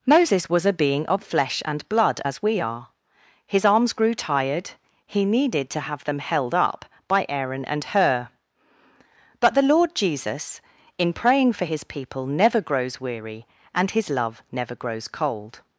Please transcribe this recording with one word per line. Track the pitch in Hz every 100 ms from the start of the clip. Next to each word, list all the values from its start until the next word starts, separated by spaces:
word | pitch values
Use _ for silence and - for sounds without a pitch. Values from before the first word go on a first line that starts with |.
Moses | - 311 339 185 -
was | 175
a | 185
being | 180 143 139
of | 156 196
flesh | - 160 131 -
and | 156 147 -
blood | 226 185 127
as | 143 -
we | 208 220
are; | 113 117 120 _ _ _ _ _ _
his | 196
arms | 202 214 240
grew | - 220
tired, | 233 - 143 135 156 - - _ _ _
he | 202
needed | 196 233 277 160 135
to | 151
have | 143 147
them | - 143
held | - 160 123
up | 175 135 - - _ _
by | 196 -
Aaron | 143 131 135
and | - 147
Hur; | - 208 165 123 123 _ _ _ _ _ _ _ _ _ _ _
but | 240
the | 247 277
Lord | 311 349
Jesus | - 190 143 104 127 - - _ _ _ -
in | 170
praying | 170 240 277 262
for | 214
His | 160 156
people | - 143 131 131 131
never | 147 220 233
grows | 170 139 127 -
weary, | 131 117 110 110 - _ _
and | 175 190
His | 220 214
love | 135 113 113 _
never | 127 120
grows | 120 120 113 -
cold. | - 151 110 107 - _